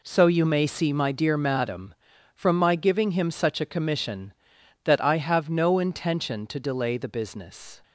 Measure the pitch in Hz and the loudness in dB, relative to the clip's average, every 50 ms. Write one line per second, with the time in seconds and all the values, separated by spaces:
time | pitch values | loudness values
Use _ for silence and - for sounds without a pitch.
0 | _ - - - 180 175 175 165 160 160 151 147 151 143 - - 170 147 143 147 | _ -2 4 6 6 6 6 4 2 2 2 2 0 0 0 0 0 0 2 0
1 | 143 139 135 123 156 156 151 151 147 139 135 131 127 - 92 87 92 104 - _ | 0 0 0 0 0 0 2 2 0 0 0 0 -2 -2 -4 -10 -12 -14 -18 _
2 | _ _ _ _ _ _ _ _ - 185 170 175 180 170 175 165 151 - 175 202 | _ _ _ _ _ _ _ _ 0 0 2 4 2 2 2 2 2 2 2 2
3 | 220 208 170 185 175 170 160 - - 156 - - 156 - - 165 156 156 151 135 | 0 0 0 0 -2 -2 -2 0 -2 -2 0 -2 -8 -6 -4 -4 -2 -2 -2 -4
4 | - - 107 95 95 98 - _ _ _ _ _ _ _ _ _ _ - 147 - | -4 -6 -8 -10 -10 -14 -18 _ _ _ _ _ _ _ _ _ _ 2 2 4
5 | - 143 156 165 135 160 170 170 147 151 165 165 165 175 185 185 180 185 175 - | 4 0 0 0 0 0 0 0 0 -2 -2 0 2 2 2 2 0 -2 -4 -2
6 | - 175 165 170 - - 123 104 107 - - 143 123 143 131 127 123 120 120 123 | -2 -2 -2 -2 -2 -4 -6 -6 -6 -8 -8 -6 -4 -4 -2 -2 -2 -2 -2 -2
7 | 123 113 - 120 110 101 - 104 87 85 - - - - - - - _ | -4 -6 -4 -6 -6 -6 -8 -12 -14 -14 -16 -18 -18 -20 -20 -20 -20 _